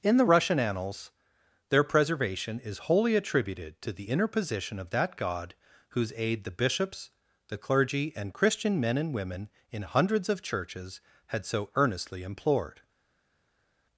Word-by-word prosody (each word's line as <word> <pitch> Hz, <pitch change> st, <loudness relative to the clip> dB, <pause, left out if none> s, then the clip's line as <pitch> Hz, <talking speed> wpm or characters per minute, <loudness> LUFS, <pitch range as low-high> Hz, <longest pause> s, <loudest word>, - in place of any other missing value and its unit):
In 210 Hz, +4 st, +6 dB
the 260 Hz, -, +7 dB
Russian 170 Hz, -, +6 dB
annals, 100 Hz, -3 st, -3 dB, 0.6 s
their 140 Hz, +1 st, +7 dB
preservation 135 Hz, -, +1 dB
is 105 Hz, -5 st, -10 dB
wholly 215 Hz, +7 st, +5 dB
attributed 95 Hz, -, -2 dB
to 110 Hz, -, -5 dB
the 100 Hz, +3 st, -12 dB
interposition 135 Hz, -, -1 dB
of 95 Hz, -3 st, -10 dB
that -, -, 0 dB
God 90 Hz, 0 st, -5 dB, 0.4 s
whose 115 Hz, -3 st, -1 dB
aid 115 Hz, -2 st, -2 dB
the -, -, -6 dB
bishops, 130 Hz, -, -1 dB, 0.4 s
the -, -, -6 dB
clergy 140 Hz, +3 st, +1 dB
and 100 Hz, -3 st, -8 dB
Christian 215 Hz, -2 st, +2 dB
men 120 Hz, +3 st, +1 dB
and 155 Hz, -3 st, -2 dB
women 95 Hz, 0 st, -6 dB, 0.2 s
in 110 Hz, -4 st, -7 dB
hundreds 195 Hz, -, +2 dB
of 195 Hz, -3 st, 0 dB
churches 95 Hz, -, -6 dB, 0.3 s
had -, -, -4 dB
so 105 Hz, -3 st, -3 dB
earnestly 95 Hz, -9 st, +1 dB
implored. 115 Hz, +9 st, -2 dB
120 Hz, 145 wpm, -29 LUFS, 100-165 Hz, 0.6 s, the